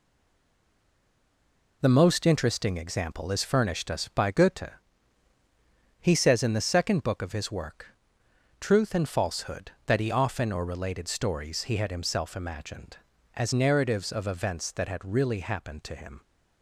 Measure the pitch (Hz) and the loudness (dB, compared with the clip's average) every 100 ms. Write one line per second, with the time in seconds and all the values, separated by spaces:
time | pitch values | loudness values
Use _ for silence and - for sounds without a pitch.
0 | _ _ _ _ _ _ _ _ _ _ | _ _ _ _ _ _ _ _ _ _
1 | _ _ _ _ _ _ _ _ 135 127 | _ _ _ _ _ _ _ _ 6 8
2 | 175 - 170 151 120 - 110 87 85 98 | 8 6 4 4 2 0 -2 -4 -4 -4
3 | 82 - 87 98 - 135 107 80 - 87 | -4 -6 -4 -4 0 0 2 -2 -6 -6
4 | - - 101 98 185 - - - _ _ | -4 0 0 4 4 4 -14 -16 _ _
5 | _ _ _ _ _ _ _ _ _ _ | _ _ _ _ _ _ _ _ _ _
6 | - 170 151 120 120 110 - 180 - 190 | 2 4 6 4 4 0 2 2 2 0
7 | 117 104 95 107 - 98 76 - - _ | 0 -4 -4 -4 -4 -6 -8 -12 -20 _
8 | _ _ _ _ _ _ - 202 220 180 | _ _ _ _ _ _ 2 4 4 -2
9 | 156 - 90 - - - - _ - 113 | 0 0 0 -4 -8 -12 -14 _ 0 2
10 | 110 113 135 - 117 90 87 90 95 87 | 2 2 0 0 -2 -2 -4 -4 -4 -4
11 | 85 - 110 76 76 90 - 104 104 87 | -6 -4 -2 -2 -6 -8 -4 -2 -2 -4
12 | 87 95 82 95 87 78 - 69 65 - | -4 -4 -4 -8 -8 -10 -12 -14 -16 -20
13 | _ _ _ - 113 127 135 147 127 104 | _ _ _ -6 -2 2 2 2 2 -2
14 | - 110 101 87 107 85 - - 90 90 | -2 -4 -4 -2 -4 -4 -8 -6 -6 -6
15 | 95 113 131 107 90 95 - 76 - 73 | -2 -2 0 -2 -4 -6 -8 -14 -12 -14
16 | 76 71 _ _ _ _ | -14 -18 _ _ _ _